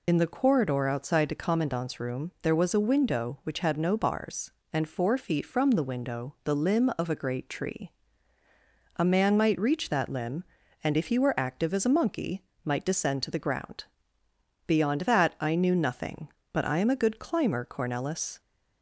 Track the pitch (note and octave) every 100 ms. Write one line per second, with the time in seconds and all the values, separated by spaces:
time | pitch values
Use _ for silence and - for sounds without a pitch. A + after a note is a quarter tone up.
0 | - E3+ E3 - C4 C4+ G#3 C#3 C3+ C#3
1 | - E3 D3+ D#3 - E3 D#3 B2 B2+ -
2 | A#2+ B2 E3 _ D#3 D#3+ F3 G#3 G#3 C#4
3 | C4 B2 A#2 C#3 - - E3 D3 E3 G#3+
4 | C#3 - - - - _ _ D#3 D#3 -
5 | F#3 B3+ - D3+ - B3 C#4 G#3 C3+ B2
6 | A#2+ A#2+ B2 - - D3 E3 A3 B3+ -
7 | E3+ D3+ C3+ B2+ - - - - - _
8 | _ _ _ _ _ _ _ _ _ -
9 | F3 F#3 G3 G#3 A3 F#3+ A3 D#4 - C#3+
10 | - C3+ A#2 D3 - _ _ _ D#3 D3
11 | - A#3+ C#4 C4 C3 _ E3 F#3+ B3+ D4+
12 | A#3+ - - F#3+ _ _ - C#3+ - -
13 | C#3+ C3+ B2+ D#3 D3+ B2+ - - - _
14 | _ _ _ _ _ _ - D#3 D3 C#3+
15 | - A3+ E3 - D3+ E3 F3+ F3+ C#3+ -
16 | - - D3 _ _ E3 - D3+ A3 C4
17 | A3 A3 - E4 C4 B2 A#2+ - B2 B2
18 | C3+ D#3+ - - _ _ _ _